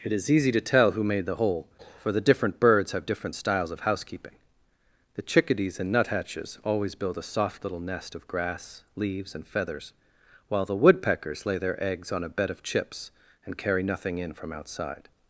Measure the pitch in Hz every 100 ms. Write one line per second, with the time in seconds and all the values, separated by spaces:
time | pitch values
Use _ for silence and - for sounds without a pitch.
0 | 107 107 92 156 135 113 - 131 110 101
1 | 104 101 92 90 110 85 - _ - -
2 | 113 104 104 - 107 - 120 104 95 95
3 | 80 107 95 - - 98 85 80 107 104
4 | - 85 - _ _ _ _ _ _ _
5 | _ - - 165 - 104 95 - 92 120
6 | - 101 85 82 80 - 107 107 101 -
7 | 98 87 - 113 101 - 98 87 87 90
8 | - 85 - 90 87 87 - - _ -
9 | 104 95 95 78 - 107 87 73 - _
10 | _ _ _ - _ 101 95 98 151 185
11 | - 90 78 76 101 92 92 - 95 90
12 | 95 92 82 - 95 92 - 110 - -
13 | - _ _ _ - 90 101 95 95 95
14 | 98 87 87 78 76 78 - - 78 69
15 | - _